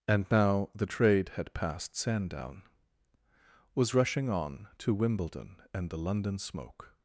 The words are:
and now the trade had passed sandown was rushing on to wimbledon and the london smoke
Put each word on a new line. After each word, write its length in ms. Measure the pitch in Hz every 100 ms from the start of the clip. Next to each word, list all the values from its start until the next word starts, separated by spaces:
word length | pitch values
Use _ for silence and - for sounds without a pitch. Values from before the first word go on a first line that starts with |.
| -
and 220 | 104 95
now 400 | 110 101 98 101
the 100 | -
trade 440 | 104 - 113 101 92
had 240 | - 82
passed 420 | - 85 76 -
sandown 680 | - - 110 92 76 64 73 - _ _ _ _ _ _ _ _ _ _
was 200 | - 120
rushing 340 | 127 127 143 131
on 400 | 95 76 69 101 -
to 160 | -
wimbledon 680 | 101 117 107 82 - 52 - -
and 160 | 98 87
the 80 | 80
london 400 | 85 104 101 98
smoke 560 | - 80 58 - - _